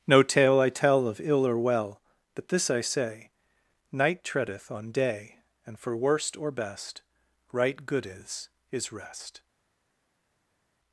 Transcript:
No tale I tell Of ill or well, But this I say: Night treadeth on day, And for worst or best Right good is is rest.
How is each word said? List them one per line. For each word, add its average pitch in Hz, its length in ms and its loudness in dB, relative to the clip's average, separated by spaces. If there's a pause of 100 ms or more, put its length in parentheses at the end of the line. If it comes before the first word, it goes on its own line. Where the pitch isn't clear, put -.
No 135 160 8
tale 135 360 6
I 131 100 4
tell 139 380 2
Of 107 160 -6
ill 143 220 2
or 120 140 0
well, 117 420 -2 (340)
But - 140 -12
this 180 220 -2
I 120 100 0
say: 113 480 -6 (640)
Night 147 320 -2
treadeth 104 480 -6
on 110 200 -10
day, 113 440 -2 (300)
And 110 120 -16
for 120 180 -6
worst 139 400 0
or 151 140 -6
best 107 540 -10 (480)
Right 127 340 0
good 127 220 -2
is - 420 -14 (220)
is 123 200 -6
rest. - 500 -16 (1500)